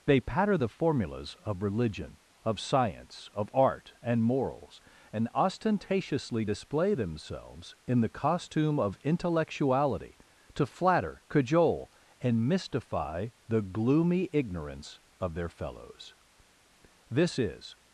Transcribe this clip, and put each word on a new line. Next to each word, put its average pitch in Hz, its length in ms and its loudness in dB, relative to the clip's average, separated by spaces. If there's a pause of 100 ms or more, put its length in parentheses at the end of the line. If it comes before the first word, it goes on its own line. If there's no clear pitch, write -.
They 139 140 6
patter 190 380 2
the 123 120 0
formulas 90 760 -2
of 98 180 -4
religion, 101 560 -2 (260)
of 110 160 -2
science, 101 760 -2
of 101 180 -4
art 131 500 2
and 120 220 2
morals, 107 560 -2 (320)
and 113 220 -2
ostentatiously 175 1120 0
display 139 500 -2
themselves 80 840 -6 (120)
in 123 140 4
the 110 80 4
costume 156 720 0
of 101 240 0
intellectuality 147 1120 0 (380)
to 147 100 2
flatter, 135 640 0
cajole 131 600 2 (300)
and 117 260 2
mystify 104 840 -2 (180)
the 113 140 2
gloomy 143 720 2
ignorance 80 680 -4 (220)
of 87 140 -2
their 85 140 -4
fellows. - 640 -12 (960)
This 156 300 2
is 82 360 -6 (180)